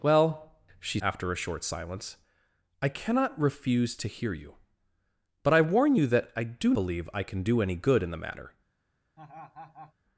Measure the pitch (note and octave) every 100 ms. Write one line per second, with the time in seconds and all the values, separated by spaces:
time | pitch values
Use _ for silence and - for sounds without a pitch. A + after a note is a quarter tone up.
0 | D3 D#3 D#3+ D#3 - _ _ - - G#2+
1 | G2 - F2+ F2+ - D#2+ - E2 E2+ F#2+
2 | - - _ _ _ _ _ _ C#3 -
3 | - B3 C4 - C#3+ - - B2 A#2+ -
4 | G2+ - A#2 E2 C#2+ - _ _ _ _
5 | _ _ _ _ C#3 D#3+ D#3+ G#3 D4 B3
6 | C3+ A#2+ - - A#2 A#2+ A#3 C4 F2+ E2+
7 | D#2+ G2+ F#2+ F#2+ F#2 A#2+ G2 F2 C3 B2
8 | F2 E2 D#2+ - - _ _ _ _ _
9 | _ - C#3+ D#3 B2+ - D#3 D3+ D#3 _
10 | _